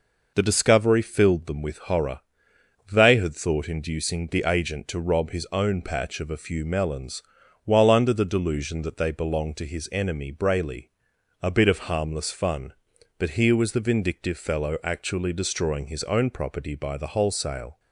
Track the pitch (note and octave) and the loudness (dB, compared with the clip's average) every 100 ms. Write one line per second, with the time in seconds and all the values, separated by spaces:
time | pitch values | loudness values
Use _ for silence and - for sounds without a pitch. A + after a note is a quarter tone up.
0 | _ _ _ - G2+ - - A2 A2+ A2+ | _ _ _ 0 2 2 6 6 6 2
1 | - - G2+ F2 D#2+ D2 D2+ - - F2 | 2 4 4 4 -2 -6 -6 -8 -2 0
2 | C#2+ C2 _ _ _ _ _ _ - G2+ | 0 -6 _ _ _ _ _ _ -2 6
3 | A2+ B2 F2 C#2+ F2+ D2+ D2 D#2+ D#2 D#2+ | 8 6 2 -2 -2 0 -2 -6 -4 -6
4 | - E2+ E2 F#2+ E2 F2 D#2 D2+ - F2+ | -4 -6 -2 -2 0 0 -2 -8 -8 -6
5 | E2+ E2 D#2+ F2 E2 F#2+ G2+ F#2+ - D2 | 0 0 0 -6 -6 -2 0 -2 -4 -6
6 | - - D#2 D#2 - E2 D#2 F#2 F2+ C#2 | -6 -8 -8 -8 -6 -6 -2 -2 -2 -4
7 | B1+ - _ _ _ _ - G#2+ A2 A2+ | -10 -14 _ _ _ _ 2 6 8 6
8 | A#2+ A2+ F#2+ F#2+ E2+ D2 D2 E2 D#2 - | 4 2 0 0 0 -2 -4 -6 -6 -4
9 | D#2+ D2+ E2 D#2+ D#2 D2+ D2 D#2+ - F#2+ | -4 -2 -2 -2 -4 -6 -8 -8 -6 -4
10 | G2 D#2 C#2 D2 G2 F#2+ D#2 B1 - _ | -2 -4 -8 -2 0 0 -2 -8 -14 _
11 | _ _ _ _ F#2+ F#2 G#2 F#2 - E2 | _ _ _ _ 0 4 4 4 -2 -2
12 | D#2 D#2 - - F#2+ D2 C2 _ _ _ | -2 -4 -6 -2 -2 -2 -8 _ _ _
13 | _ _ F2 G2+ A#2 A#2 A2+ B2 A2 A2+ | _ _ -4 2 4 4 2 -2 0 0
14 | F2+ - - E2 - D#2 D2+ D#2+ E2 E2+ | 0 -4 -6 -6 -4 -2 -2 -4 -4 -6
15 | - F#2+ F2+ E2+ F#2 - E2 D2 C#2 D2+ | -4 -4 -4 -2 -4 -2 -2 -2 -6 -8
16 | - G#2+ B2+ - C2+ - D2 C#2+ C#2+ C#2+ | -2 0 0 -2 -6 -6 -8 -8 -6 -6
17 | D#2 A2 G#2 - - C2 B1 - _ | -6 0 0 0 -6 -8 -10 -18 _